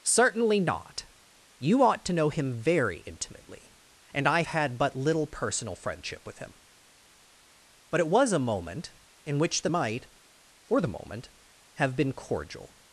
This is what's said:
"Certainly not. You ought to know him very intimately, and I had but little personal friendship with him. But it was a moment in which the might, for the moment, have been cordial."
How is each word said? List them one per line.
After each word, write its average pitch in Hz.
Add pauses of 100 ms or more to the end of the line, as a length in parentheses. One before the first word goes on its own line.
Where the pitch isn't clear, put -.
"Certainly 220
not. - (540)
You 220
ought 220
to 180
know 156
him 135
very 117
intimately, - (420)
and 143
I 160
had 147
but 139
little 151
personal 104
friendship -
with -
him. - (1400)
But 160
it 165
was 226
a 170
moment 104 (320)
in 143
which 170
the 175
might, 131 (600)
for 254
the 151
moment, - (440)
have 131
been 139
cordial." - (180)